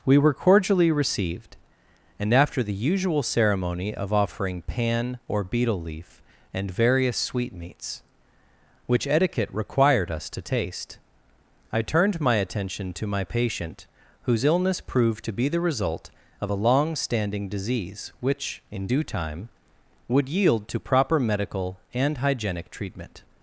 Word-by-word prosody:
We 135 Hz, +1 st, +7 dB
were 150 Hz, +1 st, +6 dB
cordially 185 Hz, -1 st, +5 dB
received 100 Hz, -, -1 dB, 0.6 s
and 105 Hz, +4 st, +2 dB
after 140 Hz, 0 st, +5 dB
the 105 Hz, -3 st, -3 dB
usual 155 Hz, -, +1 dB
ceremony 100 Hz, -4 st, +1 dB
of 100 Hz, +1 st, -5 dB
offering 100 Hz, -3 st, 0 dB
pan 120 Hz, +4 st, -2 dB
or 105 Hz, -1 st, -1 dB
betel 115 Hz, 0 st, 0 dB
leaf 80 Hz, 0 st, -11 dB, 0.3 s
and 95 Hz, +1 st, -3 dB
various 125 Hz, +6 st, +3 dB
sweetmeats, 95 Hz, -9 st, -4 dB, 0.8 s
which 125 Hz, +3 st, +1 dB
etiquette 150 Hz, -, +2 dB
required 120 Hz, -1 st, +3 dB
us 80 Hz, -1 st, -5 dB
to -, -, -8 dB
taste, -, -, -4 dB, 0.7 s
I 115 Hz, -, +2 dB
turned 170 Hz, -, +2 dB
my 125 Hz, -5 st, +4 dB
attention 95 Hz, -2 st, -3 dB
to 90 Hz, +5 st, -5 dB
my 100 Hz, -1 st, -1 dB
patient, 100 Hz, -4 st, -3 dB, 0.4 s
whose 120 Hz, +1 st, +1 dB
illness 180 Hz, +4 st, +3 dB
proved 115 Hz, -3 st, 0 dB
to 115 Hz, -, -4 dB
be 125 Hz, +7 st, 0 dB
the 170 Hz, +2 st, 0 dB
result 145 Hz, -, -2 dB, 0.3 s
of 105 Hz, 0 st, -3 dB
a 100 Hz, 0 st, -2 dB
long 140 Hz, +7 st, +4 dB
standing 105 Hz, -6 st, -2 dB
disease 100 Hz, -1 st, -4 dB
which, 140 Hz, +2 st, -2 dB
in 95 Hz, -2 st, -6 dB
due 130 Hz, +10 st, +1 dB
time, 85 Hz, -, -6 dB, 0.6 s
would 130 Hz, +2 st, +3 dB
yield 140 Hz, -, +2 dB
to -, -, -3 dB
proper 135 Hz, +5 st, +3 dB
medical 100 Hz, -6 st, -2 dB
and 140 Hz, +3 st, 0 dB
hygienic 110 Hz, -10 st, -2 dB
treatment. -, -, -11 dB
115 Hz, 140 wpm, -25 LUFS, 100-140 Hz, 0.8 s, We